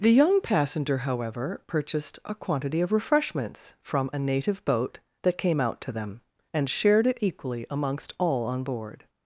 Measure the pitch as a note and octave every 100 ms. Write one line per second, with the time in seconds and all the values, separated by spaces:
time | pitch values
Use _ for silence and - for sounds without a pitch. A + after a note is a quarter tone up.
0 | G#3+ A#3 D#4 G4 - F3 C#3+ D#3 C#3+ C3+
1 | C3+ B2 A#2 A#2 C3+ G3 - D#3+ D3 D3+
2 | - - - G#3 - C#3+ C#3 D#3 F3 G#3+
3 | - D4 D4 D3 G#2+ - - _ - C#3+
4 | C3+ C#3+ C#3 C3+ E3+ G3 - A#2 B2+ -
5 | _ _ F3+ F3+ F3+ D3+ A#2+ - - A2
6 | G#2 G#2 _ _ _ D#3 C#3+ - G#3 G#3+
7 | A#3+ B3+ G3+ - B2+ A#2+ A#2 C#3+ C#3 C#3
8 | - - F3+ B2+ A#2 B2+ C3 A#2+ G#2+ A#2+
9 | - _